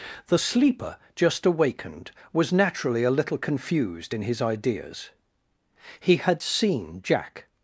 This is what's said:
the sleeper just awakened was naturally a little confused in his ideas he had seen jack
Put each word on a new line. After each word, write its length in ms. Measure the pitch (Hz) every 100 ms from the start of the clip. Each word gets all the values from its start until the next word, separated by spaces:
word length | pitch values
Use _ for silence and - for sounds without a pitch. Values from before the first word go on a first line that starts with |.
| - - -
the 120 | 170
sleeper 600 | - 247 277 - 87 - _ -
just 300 | 170 - 185
awakened 680 | 165 147 - - 78 - - -
was 200 | 160 151
naturally 520 | 180 196 - 135 117
a 60 | 123
little 280 | 139 143 147
confused 760 | - 139 - 165 104 85 -
in 100 | 113
his 200 | 101 117
ideas 680 | 117 110 123 101 71 - - _ _ _ _ _ _ _ - -
he 180 | - 170
had 260 | - 165
seen 600 | - - 214 139 80 87
jack 440 | - 139 - - - _